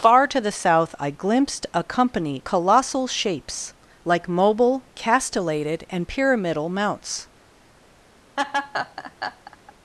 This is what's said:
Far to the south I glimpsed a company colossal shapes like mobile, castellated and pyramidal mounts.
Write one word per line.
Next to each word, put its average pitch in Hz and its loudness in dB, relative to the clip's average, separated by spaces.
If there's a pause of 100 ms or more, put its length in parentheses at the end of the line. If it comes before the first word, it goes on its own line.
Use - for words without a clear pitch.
Far 247 8
to 269 -2
the 208 -2
south 165 2
I 143 -4
glimpsed 220 0
a 175 0
company 175 -2
colossal 226 2
shapes - -6 (320)
like 170 0
mobile, 214 2
castellated 165 -2
and 175 -4
pyramidal 185 -2
mounts. 190 -6 (2500)